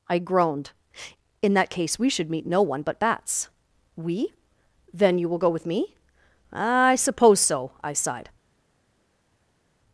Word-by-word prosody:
I 175 -1 +1
groaned." 170 -6 -1 0.7
In 210 -2 +2
that 190 -2 +3
case 170 -1 -3
we 255 +3 +2
should 180 - -3
meet 160 0 -6
no 180 +4 +3
one 135 -7 -4
but - - -6
bats."" - - -1 0.5
We? 175 - -5 0.6
Then 190 -4 +3
you 175 -1 -2
will 175 - -3
go 175 0 +2
with 165 0 -6
me?"" 250 - -4 0.6
I 255 +2 +3
suppose 240 -6 +5
so," 135 -6 +2
I 150 - -5
sighed. 145 - -3
175 Hz, 145 wpm, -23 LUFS, 165-210 Hz, 0.7 s, suppose